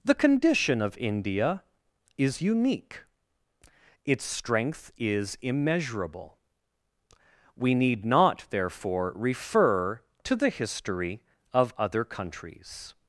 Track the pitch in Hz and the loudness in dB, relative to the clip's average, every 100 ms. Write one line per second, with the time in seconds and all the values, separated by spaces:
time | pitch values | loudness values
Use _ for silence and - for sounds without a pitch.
0 | 240 285 294 277 330 294 - 120 104 - | 2 4 4 6 4 4 2 0 0 -2
1 | 110 104 101 98 123 190 _ _ _ _ | -2 -2 -2 0 0 -2 _ _ _ _
2 | _ - 135 131 185 226 254 202 _ - | _ -2 -2 0 0 2 0 -2 _ -20
3 | - _ _ _ _ _ - _ _ _ | -20 _ _ _ _ _ -20 _ _ _
4 | - 131 - - - 113 123 160 - - | -2 -2 -2 -8 0 0 0 -6 -18 -4
5 | 113 104 101 - 127 139 147 170 139 110 | -2 0 -2 -6 -4 -2 0 -2 -2 -6
6 | 87 87 82 _ _ _ _ _ _ _ | -6 -10 -16 _ _ _ _ _ _ _
7 | _ _ _ _ _ - 127 127 127 117 | _ _ _ _ _ -2 2 4 2 0
8 | 110 135 180 - - 101 90 - 101 92 | 2 4 4 2 -6 -4 -4 -4 -4 -2
9 | 90 92 123 127 - 226 156 95 90 113 | -2 -2 -4 -4 0 4 4 4 -2 -6
10 | _ _ - 254 277 - 117 - - 92 | _ _ -4 0 0 -2 -6 -6 -6 -4
11 | 87 104 _ _ _ 127 123 - 104 110 | -4 -6 _ _ _ 2 2 0 -2 -2
12 | 113 - 90 - 85 - - - - - | -6 -8 -10 -10 -16 -18 -18 -18 -18 -20